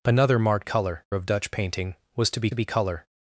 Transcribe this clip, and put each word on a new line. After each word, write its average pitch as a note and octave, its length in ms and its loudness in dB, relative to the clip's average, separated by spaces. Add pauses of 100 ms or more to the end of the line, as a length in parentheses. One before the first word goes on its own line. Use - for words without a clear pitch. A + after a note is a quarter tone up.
Another B2+ 360 4
marked G#2+ 280 2
color F#2 520 -2
of F#2+ 120 -2
Dutch G2+ 260 -2
painting F#2 460 -4 (180)
was A#2 160 0
to - 80 -6
be A2 160 0
be A2+ 100 -2
color. F#2+ 440 -2 (180)